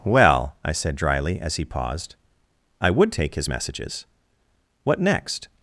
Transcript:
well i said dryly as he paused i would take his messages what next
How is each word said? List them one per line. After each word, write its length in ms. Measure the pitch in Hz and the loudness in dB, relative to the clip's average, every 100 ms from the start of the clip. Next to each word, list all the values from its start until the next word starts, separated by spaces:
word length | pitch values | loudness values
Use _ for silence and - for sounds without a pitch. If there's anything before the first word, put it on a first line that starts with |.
well 520 | 95 127 95 65 67 - | 2 6 6 6 0 -6
i 60 | - | -6
said 240 | 78 82 | -4 -4
dryly 440 | 69 76 69 73 92 | -2 0 0 -2 -4
as 180 | 78 - | -6 -6
he 80 | |
paused 500 | 78 69 60 78 - - _ _ _ _ _ _ | -6 -6 -6 -8 -10 -20 _ _ _ _ _ _
i 100 | 90 | 0
would 220 | 107 220 | 4 2
take 240 | - 76 | 2 -2
his 140 | - 73 | -2 -6
messages 580 | 62 - - - - - _ _ _ _ _ _ _ | -6 -8 -10 -12 -12 -16 _ _ _ _ _ _ _
what 160 | - 151 | -2 0
next 480 | 190 190 - - - _ | 0 0 -4 -12 -12 _